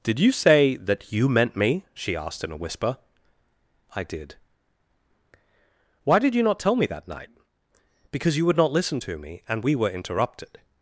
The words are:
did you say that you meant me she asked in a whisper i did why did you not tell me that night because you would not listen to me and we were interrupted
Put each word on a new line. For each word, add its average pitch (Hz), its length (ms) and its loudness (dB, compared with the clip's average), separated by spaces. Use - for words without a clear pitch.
did 113 160 -2
you 220 120 4
say 147 460 4
that 95 360 -4
you 110 160 2
meant 117 280 2
me 117 360 0
she - 240 -6
asked 78 260 -8
in 82 100 -8
a 78 40 -10
whisper 85 400 -4
i 95 100 -6
did 76 300 -12
why 160 140 4
did 247 160 2
you 240 80 2
not 214 160 2
tell 208 180 0
me 196 100 2
that - 220 -10
night 67 200 -14
because 147 280 -2
you 165 80 2
would 170 100 2
not 156 160 2
listen 156 280 -2
to 85 180 -8
me 76 300 -14
and 110 160 -4
we 147 100 2
were 110 160 0
interrupted 92 720 -6